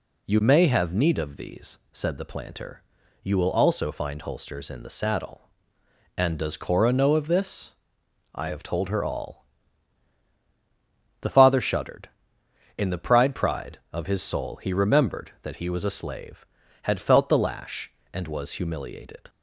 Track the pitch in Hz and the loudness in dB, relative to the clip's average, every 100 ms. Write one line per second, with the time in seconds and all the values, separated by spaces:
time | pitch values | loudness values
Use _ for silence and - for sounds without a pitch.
0 | _ _ - 107 110 147 170 117 87 90 | _ _ 0 2 6 6 6 2 0 2
1 | 156 143 73 69 52 - - - _ - | 2 2 -4 -8 -12 -12 -14 -16 _ -4
2 | 90 71 - - 57 - 50 - _ _ | -4 -4 -8 -8 -10 -10 -12 -14 _ _
3 | _ _ 98 98 87 110 147 - 76 - | _ _ 0 2 2 4 4 2 -4 -4
4 | 73 73 78 64 - 71 - 62 58 - | -6 -4 -8 -8 -8 -10 -10 -10 -10 -4
5 | 107 104 - - _ _ _ _ _ _ | -2 -2 -4 -14 _ _ _ _ _ _
6 | _ - 90 78 78 - - 90 113 127 | _ -2 -2 0 -4 -4 0 2 2 4
7 | 139 151 147 175 196 - - _ _ _ | 2 2 2 -2 0 -8 -10 _ _ _
8 | _ _ _ - 78 78 - 90 95 104 | _ _ _ -8 -6 -6 -4 -2 0 -2
9 | 78 62 50 - _ _ _ _ _ _ | -2 -4 -8 -14 _ _ _ _ _ _
10 | _ _ _ _ _ _ _ _ _ _ | _ _ _ _ _ _ _ _ _ _
11 | _ _ 110 135 131 131 - 76 69 - | _ _ 2 8 8 6 0 -2 -4 -14
12 | - _ _ _ _ _ _ - 98 90 | -20 _ _ _ _ _ _ -4 -2 -2
13 | - 120 135 - 85 65 - - _ 82 | 4 4 4 2 -2 -2 -8 -16 _ -6
14 | 87 98 - 78 64 - 98 92 101 143 | -2 -2 0 -2 -4 -6 -2 0 4 4
15 | 123 - - - 76 71 87 90 98 - | 4 -2 -12 -12 -12 -6 -4 -2 -2 -2
16 | 73 60 - - _ _ _ _ - 104 | -6 -8 -12 -18 _ _ _ _ -4 -2
17 | - 135 143 139 87 58 - - - _ | 4 4 6 2 2 -4 -10 -12 -12 _
18 | _ 95 82 76 73 - 85 80 65 50 | _ -8 -6 -6 -6 -4 -4 -4 -6 -10
19 | - - - _ | -14 -18 -20 _